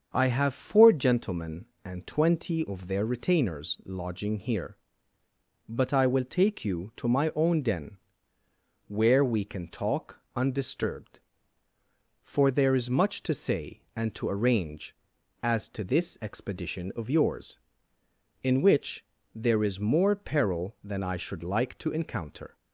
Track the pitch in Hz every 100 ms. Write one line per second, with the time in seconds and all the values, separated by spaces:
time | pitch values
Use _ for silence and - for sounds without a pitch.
0 | _ 120 131 120 143 - - 208 226 160
1 | 127 123 - 90 82 80 - _ 92 90
2 | - - 160 170 - 165 151 95 92 98
3 | 110 120 - 175 110 76 78 - - 92
4 | 90 90 104 107 127 107 76 - _ _
5 | _ _ _ _ _ _ - 117 127 139
6 | 131 131 127 - 208 - 104 87 101 -
7 | 120 127 156 151 170 165 120 90 71 -
8 | _ _ _ _ _ _ _ _ _ 101
9 | 113 131 135 110 98 95 87 - 107 147
10 | - - _ - 135 131 131 - 101 71
11 | - - _ _ _ _ _ _ _ _
12 | _ _ - - 139 131 135 131 120 131
13 | 202 - - 147 - 95 73 - _ -
14 | 113 - 85 98 120 117 80 76 - _
15 | _ _ _ _ 120 117 - - 92 139
16 | 175 - 107 - - 92 87 - 90 -
17 | 113 156 113 64 - - _ _ _ _
18 | _ _ _ _ 131 131 185 147 - -
19 | _ _ _ 113 117 110 104 95 104 151
20 | 196 202 - 147 107 85 95 _ 101 98
21 | 92 90 - 87 87 101 127 - - 160
22 | 160 110 78 - - _ _